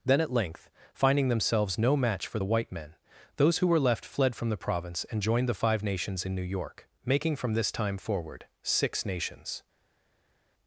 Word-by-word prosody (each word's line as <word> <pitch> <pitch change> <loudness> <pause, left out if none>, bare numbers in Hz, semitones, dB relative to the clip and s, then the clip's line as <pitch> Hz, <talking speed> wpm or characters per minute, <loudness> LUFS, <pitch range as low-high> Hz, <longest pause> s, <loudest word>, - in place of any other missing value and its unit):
Then 135 +4 +5
at 155 -6 -2
length, 100 -10 -2 0.2
finding 135 0 +4
themselves 110 -5 +2
no 125 +6 +4
match 120 -10 0
for 110 - -4
the 95 - -1
white 115 0 0
men, 80 -2 -9 0.4
those 160 +4 +5
who 180 - +3
were 170 -2 +4
left 125 -4 +2
fled 130 -3 +1
from 115 - -3
the 110 - 0
province 85 -1 -3
and 110 -3 -2
joined 120 +4 +2
the 120 - +1
Five 110 -2 +1
Nations 95 -2 -2
in 95 0 -3
New 95 - -3
York, 90 0 -6 0.2
making 145 +4 +1
from 125 -4 -2
this 115 -1 +1
time 100 -3 -2
forward 95 -7 -5 0.2
Six - - +1
Nations. 90 -3 -5
110 Hz, 190 wpm, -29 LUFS, 95-130 Hz, 0.4 s, Then